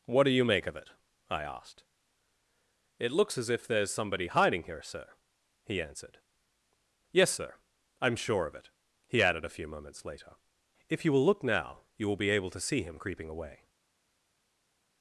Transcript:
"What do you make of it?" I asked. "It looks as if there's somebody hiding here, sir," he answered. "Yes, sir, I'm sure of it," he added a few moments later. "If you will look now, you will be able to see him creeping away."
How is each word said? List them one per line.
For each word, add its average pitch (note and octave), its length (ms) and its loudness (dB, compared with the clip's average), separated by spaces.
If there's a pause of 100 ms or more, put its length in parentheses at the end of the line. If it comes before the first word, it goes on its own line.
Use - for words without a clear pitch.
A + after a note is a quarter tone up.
"What C3 180 4
do C#3 80 6
you B2+ 120 4
make G#2 240 2
of D#2+ 80 -6
it?" - 160 -16 (380)
I D#2 140 -2
asked. C#2 400 -12 (1160)
"It A#2+ 120 -2
looks G3 260 0
as A#2 120 -4
if A#2+ 180 -2
there's G#2 240 2
somebody F#2+ 360 -2
hiding C3+ 360 2
here, D2+ 180 -10
sir," - 280 -14 (540)
he F#2+ 180 -4
answered. - 380 -12 (920)
"Yes, F3 200 4
sir, C#2 240 -8 (460)
I'm A#2+ 140 2
sure F#2+ 320 0
of C#2+ 80 -10
it," - 140 -18 (380)
he A#2 140 2
added E2 240 2
a E2 40 -8
few D#2+ 180 -10
moments D2 380 -14
later. D2 300 -14 (540)
"If D#3+ 160 -4
you D#3 60 4
will C3+ 140 6
look G3+ 180 2
now, F2 360 -2 (180)
you G#2 100 0
will G2+ 80 2
be G2+ 140 2
able G2 220 2
to F#2 80 -12
see C3 220 -2
him D#2+ 160 -10
creeping D#2+ 320 -8
away." D#2 340 -10 (1400)